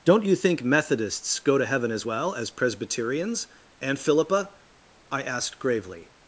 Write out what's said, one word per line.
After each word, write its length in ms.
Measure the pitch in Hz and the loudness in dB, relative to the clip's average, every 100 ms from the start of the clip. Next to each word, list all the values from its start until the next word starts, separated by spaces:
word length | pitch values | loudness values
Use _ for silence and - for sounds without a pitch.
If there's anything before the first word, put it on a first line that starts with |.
"Don't 220 | - 208 | 8 6
you 100 | 202 | 6
think 280 | 185 190 160 | 2 2 2
Methodists 760 | 123 147 - 123 104 - - - | 2 2 2 -2 -2 -6 -4 -2
go 200 | - 139 | 2 2
to 60 | |
heaven 260 | 117 135 117 | 2 0 -2
as 160 | 107 | -4
well 280 | 107 113 170 | -4 -4 -4
as 180 | 202 113 | -4 -8
Presbyterians, 960 | - 127 101 107 - 117 143 196 233 - - - _ | -2 -2 -2 -6 -4 -4 -4 -4 -6 -8 -16 -20 _
Aunt 180 | 135 139 | -4 -2
Philippa?" 520 | - 151 156 196 196 - - - _ _ _ | 2 2 4 0 -2 -12 -20 -20 _ _ _
I 100 | 139 | -6
asked 380 | 127 123 - - | -4 -4 -6 -4
gravely. 520 | 135 117 92 85 80 _ | 0 0 -4 -14 -16 _